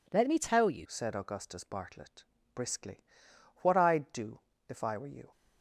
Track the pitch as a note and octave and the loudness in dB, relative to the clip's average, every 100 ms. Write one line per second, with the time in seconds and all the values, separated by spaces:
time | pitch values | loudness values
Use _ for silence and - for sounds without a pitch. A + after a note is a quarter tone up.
0 | _ F#3 B3 D#4+ - A#3 A3 G#2 - - | _ 2 2 2 4 4 4 0 -10 -4
1 | A#2 G#2+ - G2+ - F2+ - G2+ F2+ - | -4 -4 -6 -8 -8 -14 -8 -8 -8 -14
2 | D#2 - _ _ _ - A#2+ - G2 G2 | -20 -20 _ _ _ -8 -8 -8 -10 -16
3 | _ _ - - _ _ F3+ F#3 F3 D#3+ | _ _ -20 -20 _ _ 2 6 6 4
4 | C#3 - A2 A#2 _ _ - - A2+ G#2+ | 0 -8 -10 -12 _ _ -16 -6 -4 -4
5 | C#3+ B2+ - _ _ _ | -10 -14 -18 _ _ _